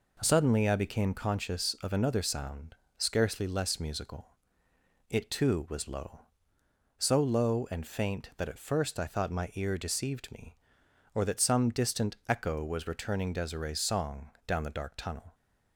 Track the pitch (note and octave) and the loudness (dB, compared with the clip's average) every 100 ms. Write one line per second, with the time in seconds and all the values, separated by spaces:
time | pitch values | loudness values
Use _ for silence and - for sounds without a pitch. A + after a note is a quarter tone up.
0 | _ - - D#3+ C#3+ A2 G#2+ G2+ G2 - | _ -4 4 6 6 6 6 4 2 2
1 | G2 F#2 G#2+ G2+ - F2+ - - F#2+ G2 | 0 0 0 -2 -2 -2 -2 -4 -2 2
2 | B2+ B2 - D2+ C#2 D2 D#2+ - _ _ | 2 2 -2 -4 -6 -10 -14 -20 _ _
3 | - A2 A2 - F#2+ F#2 F#2 - D#2+ D2+ | 0 2 2 2 -2 0 -2 -2 -4 -4
4 | D2+ D#2+ - _ _ _ _ _ _ _ | -8 -12 -14 _ _ _ _ _ _ _
5 | _ A2 - - C#3+ F2 - D2 - C2+ | _ -4 -2 2 4 4 0 -6 -4 -6
6 | - - _ _ _ _ _ _ _ _ | -8 -16 _ _ _ _ _ _ _ _
7 | - C3+ C#3 A#2 A#2 A#2 - F2 D#2+ - | 2 4 4 4 4 2 0 -6 -4 -2
8 | G#2 G2 - - E2+ E2+ - D3 D3 - | -2 -2 -8 -6 -6 -6 -2 0 0 -2
9 | D#2+ G#2 F#2 F2 F2 - G2 F#2+ E2+ - | -4 -2 0 -2 -4 -2 -2 -2 -2 -2
10 | C3 C3 - - - - _ _ _ _ | -2 -6 -10 -14 -16 -20 _ _ _ _
11 | _ G#2+ G2+ - - B2 B2 B2 A#2+ - | _ 0 0 2 4 6 4 2 0 0
12 | G#2 - - A#2+ E2+ D#2 D#2 E2 D#2+ D#2+ | -2 -4 -2 -2 0 -2 -2 -4 -4 -6
13 | - G2+ F#2 F2 E2 E2 D#2 D#2 - G#2 | -2 -2 0 -2 -4 -4 -4 -2 0 0
14 | D2 C#2+ C#2 _ - E2+ D2+ D2 C#2 - | -2 -6 -12 _ -4 -2 -2 -6 -8 -8
15 | F2+ - - _ _ _ _ | -8 -8 -12 _ _ _ _